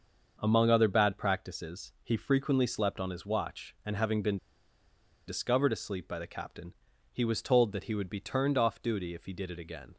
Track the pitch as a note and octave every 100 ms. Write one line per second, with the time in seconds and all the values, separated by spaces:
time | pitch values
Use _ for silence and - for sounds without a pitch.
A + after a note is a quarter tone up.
0 | _ _ _ - G#2+ A2+ A#2 A#2 A2 G#2+
1 | G#2 - G#2 F#2+ - - E2 F2+ - _
2 | - A2+ - C#3 C#3 C3 B2 - G2+ -
3 | F#2+ F2 G2+ G#2+ F2 - - _ G#2+ G#2
4 | A2 G#2+ G#2 G2+ _ _ _ _ _ _
5 | _ _ - F#2+ - C3 C#3 A2+ - F#2+
6 | - E2+ F2 - - - F2 - _ _
7 | _ - A#2 A2 - B2 A2+ F#2+ - G#2+
8 | F#2 G2+ - C3 C#3 C3+ A#2 - A#2+ G#2+
9 | F2 E2+ - F#2 F#2 E2+ E2 D#2+ B1+